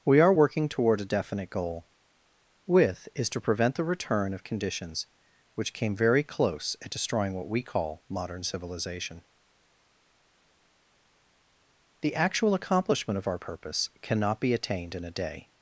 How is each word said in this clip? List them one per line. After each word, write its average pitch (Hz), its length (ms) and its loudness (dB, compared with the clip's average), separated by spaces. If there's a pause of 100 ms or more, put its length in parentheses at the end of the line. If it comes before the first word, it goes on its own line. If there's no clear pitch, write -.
We 143 160 8
are 180 140 8
working 151 380 4
toward 113 320 2
a 101 40 -4
definite 98 440 -2
goal, 85 380 -4 (760)
with 170 500 4
is 120 160 -2
to 117 100 -4
prevent 117 340 2
the 175 80 -2
return 110 500 -2
of 95 120 -8
conditions 95 640 -6 (480)
which - 180 -6
came 107 200 -2
very 113 300 4
close 92 580 -2
at - 120 -12
destroying 101 420 -2
what 90 140 -6
we 120 160 -2
call 80 440 -4
modern 90 360 -6
civilization. 87 800 -8 (2750)
The 151 120 0
actual 190 400 2
accomplishment 180 640 0
of 95 80 -4
our 90 140 -2
purpose - 500 -6 (120)
cannot 107 380 0
be 123 140 2
attained 90 400 -4
in 87 100 -8
a 85 60 -10
day. 80 400 -8 (120)